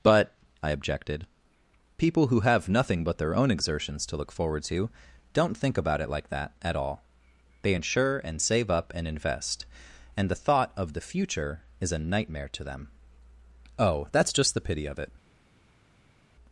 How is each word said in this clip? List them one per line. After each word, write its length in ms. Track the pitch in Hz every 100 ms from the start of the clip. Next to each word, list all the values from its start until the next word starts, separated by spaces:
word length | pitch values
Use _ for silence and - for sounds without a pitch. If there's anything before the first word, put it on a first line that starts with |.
But," 300 | 110 107 101 _ _ _
I 80 | 76
objected," 560 | 73 - 69 - 76 90 _ _ _ _ _ _ -
people 280 | 165 165 139
who 120 | 117
have 280 | 117 117 92
nothing 360 | 110 131 90
but 160 | 82 -
their 160 | 78
own 160 | 92 135
exertions 560 | 87 - 76 - 73 -
to 100 | 78
look 140 | 71
forward 320 | - 82 76
to 260 | - 87 110 - - - _
don't 220 | - 170
think 220 | - 135 -
about 240 | 80 73
it 80 | 76
like 200 | 73 -
that 240 | 69 71 _
at 120 | 85
all. 300 | 76 69 73 _ _ _ _ _ _
They 140 | 101
insure 460 | 90 - 123 135 135
and 220 | - 80
save 300 | - 113 104
up 220 | 85 -
and 140 | 87 80
invest, 580 | 78 80 65 - - - - - - - -
and 140 | 98
the 80 | 90
thought 340 | - 139 127 -
of 160 | 87
the 80 | 73
future 600 | - 180 196 - 73 80 - -
is 100 | 87
a 80 | 82
nightmare 500 | 80 101 110 76 69
to 140 | -
them."" 280 | 69 67 73 - - - - - - - - -
Oh, 280 | 101 76 71
that's 200 | 147 175
just 220 | - 135
the 60 | -
pity 260 | - 78 73
of 140 | 71
it. 100 | 71 - _ _ _ _ _ _ _ _ _ _ _ - -